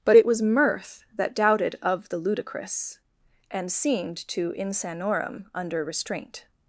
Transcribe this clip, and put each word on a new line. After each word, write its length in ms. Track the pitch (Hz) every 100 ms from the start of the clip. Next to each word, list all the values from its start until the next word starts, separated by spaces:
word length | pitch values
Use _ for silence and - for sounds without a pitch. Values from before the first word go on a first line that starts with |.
But 140 | - 226
it 100 | 226
was 160 | 226
mirth 600 | 214 233 294 190 - - _ -
that 200 | - -
doubted 400 | 214 214 185 -
of 260 | - 185 -
the 100 | 175
ludicrous; 840 | 175 208 - - 190 - - - _ _ _ _ _
and 180 | 190 180
seemed 560 | - 294 233 175 165 -
to 240 | - 170
insanorum 960 | - 196 196 180 170 196 185 - - 190
under 300 | 180 175 165
restraint. 600 | 151 156 - 190 - - - _